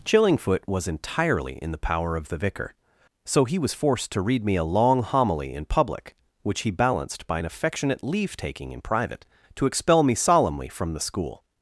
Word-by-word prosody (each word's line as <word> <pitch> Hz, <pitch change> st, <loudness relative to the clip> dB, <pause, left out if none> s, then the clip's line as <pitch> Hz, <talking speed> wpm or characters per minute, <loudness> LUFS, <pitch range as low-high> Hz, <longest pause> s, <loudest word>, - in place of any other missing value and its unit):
Chillingfoot 170 Hz, -, +4 dB
was 95 Hz, -2 st, -2 dB
entirely 65 Hz, -5 st, -1 dB
in 80 Hz, -, -6 dB
the 80 Hz, -, -6 dB
power 80 Hz, +2 st, -2 dB
of 80 Hz, -2 st, -7 dB
the -, -, -5 dB
Vicar, -, -, -5 dB, 0.5 s
so 145 Hz, -, +4 dB
he 180 Hz, +8 st, -2 dB
was -, -, -1 dB
forced 140 Hz, -5 st, 0 dB
to 100 Hz, -, -1 dB
read 120 Hz, +2 st, 0 dB
me 100 Hz, -3 st, +1 dB
a 80 Hz, -, 0 dB
long 120 Hz, +10 st, +4 dB
homily 85 Hz, -, 0 dB
in 75 Hz, +1 st, -9 dB
public -, -, -1 dB, 0.3 s
which -, -, -2 dB
he -, -, -1 dB
balanced -, -, -1 dB
by 80 Hz, -, -2 dB
an 85 Hz, -, -4 dB
affectionate 140 Hz, -, -2 dB
leave 200 Hz, -2 st, -2 dB
taking 65 Hz, -1 st, -8 dB
in 60 Hz, -, -13 dB
private -, -, -3 dB, 0.3 s
to 135 Hz, -, 0 dB
expel 165 Hz, +4 st, +5 dB
me 125 Hz, -4 st, +4 dB
solemnly 85 Hz, -, +4 dB
from 80 Hz, -, -6 dB
the 75 Hz, -, -7 dB
school. -, -, -5 dB
100 Hz, 195 wpm, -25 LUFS, -, 0.5 s, expel